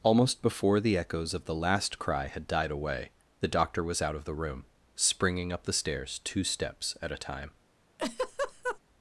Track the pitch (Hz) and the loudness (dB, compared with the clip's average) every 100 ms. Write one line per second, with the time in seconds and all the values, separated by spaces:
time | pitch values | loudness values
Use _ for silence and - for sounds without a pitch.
0 | 113 113 127 - 117 - 98 104 110 92 | 8 6 6 4 0 2 4 4 4 2
1 | 85 82 82 90 - 80 85 98 - - | 0 -2 -2 -4 -4 -2 2 2 0 -4
2 | - 73 69 - 78 82 78 73 73 65 | -2 -2 -2 -8 -2 0 0 -2 -4 -4
3 | - _ _ _ 98 85 82 - 85 87 | -8 _ _ _ 0 2 2 0 -2 0
4 | 78 78 78 76 78 65 - _ _ - | -2 -2 -6 -4 -4 -6 -12 _ _ 0
5 | - - 95 90 87 90 - - - 69 | 0 2 0 0 -2 -4 -2 -2 -2 -4
6 | 67 - - - - - 73 - - - | -6 -8 -4 -2 0 -2 -4 -4 -8 -6
7 | - - - 67 69 _ _ _ _ - | -8 -6 -8 -8 -10 _ _ _ _ -8
8 | 311 - 508 - 554 - 494 427 _ _ | -8 -4 -6 -4 -6 -4 -8 -8 _ _